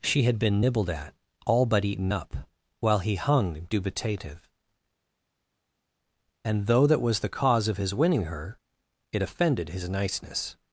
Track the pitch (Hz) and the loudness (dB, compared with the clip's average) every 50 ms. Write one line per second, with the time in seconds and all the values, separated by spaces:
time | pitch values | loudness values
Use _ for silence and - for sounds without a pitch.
0 | - - - 147 120 123 120 107 117 107 101 101 107 127 120 117 98 85 80 76 | -2 0 2 2 2 2 2 2 2 2 4 4 2 2 2 2 0 0 -4 -6
1 | 73 - _ _ _ _ _ _ - - 113 123 127 113 110 104 98 101 101 - | -8 -12 _ _ _ _ _ _ -2 0 2 2 2 4 2 2 2 0 -2 -2
2 | 95 95 101 92 - _ - - - _ _ _ _ _ _ _ - 110 107 98 | -2 -2 -2 -2 -4 _ -10 -10 -10 _ _ _ _ _ _ _ 2 2 2 2
3 | 87 104 104 90 - 139 147 135 104 87 78 78 85 - 107 104 92 98 - - | 2 -2 -2 -2 0 2 2 2 2 0 -4 -6 -6 -2 -2 -2 -2 -2 -6 -4
4 | - 110 104 98 - 76 69 - _ _ _ _ _ _ _ _ _ _ _ _ | -4 -4 -4 -4 -6 -12 -12 -14 _ _ _ _ _ _ _ _ _ _ _ _
5 | _ _ _ _ _ _ _ _ _ _ _ _ _ _ _ _ _ _ _ _ | _ _ _ _ _ _ _ _ _ _ _ _ _ _ _ _ _ _ _ _
6 | _ _ _ _ _ _ _ _ _ 110 107 104 101 107 117 123 143 143 151 123 | _ _ _ _ _ _ _ _ _ -2 0 0 2 2 4 4 6 4 4 2
7 | 120 117 110 - - 104 - - 139 131 120 117 107 110 101 92 98 92 98 104 | 2 0 0 0 -2 -6 -4 0 2 2 2 2 2 0 -2 -2 -2 -4 0 0
8 | 151 180 175 117 85 78 82 78 87 95 - _ _ _ _ _ _ _ _ _ | 2 2 2 0 0 -2 -6 -8 -10 -10 -12 _ _ _ _ _ _ _ _ _
9 | _ _ - 104 95 - - - 175 165 135 90 82 80 85 92 90 87 92 98 | _ _ -4 -4 -4 -4 -2 0 2 2 2 0 -2 -6 -6 -6 -4 -4 -2 -2
10 | 101 95 - - - - - - - - - _ _ _ | -2 -2 -4 -6 -10 -10 -10 -8 -10 -10 -14 _ _ _